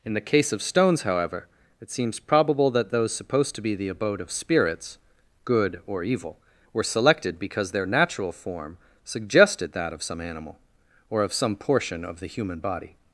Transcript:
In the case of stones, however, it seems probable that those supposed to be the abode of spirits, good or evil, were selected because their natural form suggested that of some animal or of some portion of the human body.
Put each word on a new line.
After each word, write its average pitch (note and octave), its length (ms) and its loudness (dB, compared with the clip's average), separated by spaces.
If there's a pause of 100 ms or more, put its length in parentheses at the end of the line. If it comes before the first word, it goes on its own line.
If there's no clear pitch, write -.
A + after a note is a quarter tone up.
In A2+ 100 -6
the G#2+ 80 0
case - 300 2
of G#2+ 100 -4
stones, F3+ 420 2
however, F2 440 -2 (320)
it - 120 -16
seems A#2 280 -4
probable D3 520 4
that A#2 200 0
those A#2 220 0
supposed - 420 -2
to A2 60 -8
be G#2+ 140 -2
the G2 120 -4
abode G2 340 -4
of D#2+ 100 -10
spirits, F#2 680 0 (480)
good G2+ 400 0
or F#2+ 180 -4
evil, F2 340 -4 (360)
were G#2+ 100 -2
selected A2+ 540 2
because G2 340 -4
their G2 140 -2
natural G#2+ 460 0
form E2+ 460 -10 (260)
suggested A2+ 720 4
that E2 200 -4
of D#2+ 100 -12
some E2+ 180 -8
animal D#2+ 380 -10 (520)
or A2 120 0
of G2 120 -2
some G#2+ 220 0
portion F#2+ 480 0
of F2 160 -12
the F#2 60 -8
human F#2 340 -6
body. F2 360 -6 (180)